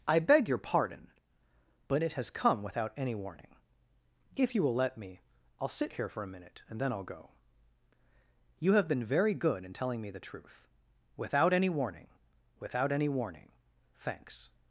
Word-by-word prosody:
"I 155 +2 +6
beg 270 - +7
your 130 - +2
pardon, - - -1 0.8
but 140 +3 +2
it 165 -1 -1
has 125 -9 -3
come 100 - +2
without 110 +2 -4
any 130 -4 -3
warning. 95 -6 -11 0.8
If 255 -2 +1
you 205 - +3
will 120 - +2
let 130 -1 0
me, 95 -4 -13 0.4
I'll - - -2
sit - - -2
here - - -3
for 105 - -7
a - - -8
minute, 90 -2 -16
and 110 - -9
then 135 -1 0
I'll 100 -4 -6
go. 90 - -13 1.3
You 190 +4 +4
have 205 -5 +5
been 140 -6 0
very 200 - +3
good 145 - 0
in 95 - -13
telling 125 +1 -3
me 105 -2 -8
the 95 - -11
truth. - - -16 0.5
Without 165 +5 +3
any 180 +1 +5
warning; 135 - -3 0.5
without 135 +3 -1
any 145 +1 +2
warning. 120 - -5 0.4
Thanks." - - -8
130 Hz, 175 wpm, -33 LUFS, 100-160 Hz, 1.3 s, beg